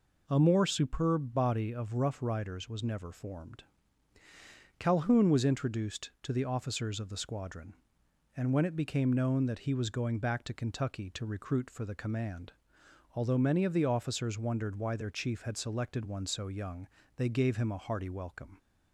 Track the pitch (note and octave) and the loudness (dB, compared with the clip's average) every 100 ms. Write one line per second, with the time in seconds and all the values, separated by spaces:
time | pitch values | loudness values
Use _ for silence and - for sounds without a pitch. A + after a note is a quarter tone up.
0 | _ _ _ C#3 D#3+ F#3 F#3+ - C#3+ - | _ _ _ 6 8 6 4 2 0 2
1 | E3 E3 C3 B2 B2 A2+ G#2+ A#2+ A2 A#2+ | 2 2 0 0 2 2 -2 -4 -4 0
2 | C#3 - A#2+ A2 G2+ F#2 G2+ A2 A#2 G#2+ | 0 0 -2 -2 -4 -8 -8 -4 -2 -4
3 | F2 - G2 F2+ E2+ - - _ _ _ | -6 -10 -10 -10 -12 -16 -20 _ _ _
4 | _ _ - - - - - _ F3 F3+ | _ _ -20 -20 -20 -20 -20 _ 2 4
5 | E3+ A#3+ G3 C#3+ C3+ C3+ B2+ A2+ G#2+ - | 6 6 8 8 6 2 0 -2 -4 -6
6 | - _ - B2 C3 B2+ C3+ - A2+ G2+ | -14 _ -4 -2 0 -2 -4 -4 -4 -4
7 | G2 G2 - A2 F#2+ E2 F2+ - _ _ | -6 -8 -6 -6 -6 -10 -14 -18 _ _
8 | _ _ _ - B2+ C3+ F3 D#3+ D3 C#3+ | _ _ _ -4 2 2 2 -2 -2 2
9 | B2+ B2+ C3 C3 B2+ A2 - C3 A2+ B2+ | 4 4 4 2 0 -2 -2 -2 -2 0
10 | A#2 A2+ A#2+ A#2+ - - A#2 - C3 - | -2 0 -2 -2 -6 -4 -6 -2 -4 -4
11 | F#2+ - A2 G#2 - C3 B2+ - G#2 G#2 | -10 -8 -6 -6 0 0 0 -8 -8 -6
12 | A2 A2 A2+ E2+ F2+ _ _ _ - - | -4 -2 -4 -6 -12 _ _ _ -20 -20
13 | _ - A#2+ B2+ C3 E3 F#3+ E3+ C#3+ A#2+ | _ -4 2 4 4 4 2 2 4 2
14 | - - A#2+ G#2 A#2 A#2 G#2+ G2 A2+ A2+ | 0 -2 -2 -2 -2 0 -2 -2 -4 -2
15 | G#2+ - B2+ A2+ B2 G#2+ A#2 A2+ A#2+ B2+ | -4 -4 -4 -4 -4 -6 -4 -4 -4 -4
16 | G#2 G2 F#2+ - G2 G2 G2 F2 F#2+ _ | -4 -4 -4 -4 -4 -4 -6 -8 -12 _
17 | _ - B2 A#2+ B2+ A#2 A2+ G2 - G#2+ | _ -2 0 4 2 2 0 -2 -4 -4
18 | F#2 F#2 F2+ - - F#2+ _ _ _ | -2 -6 -8 -10 -18 -18 _ _ _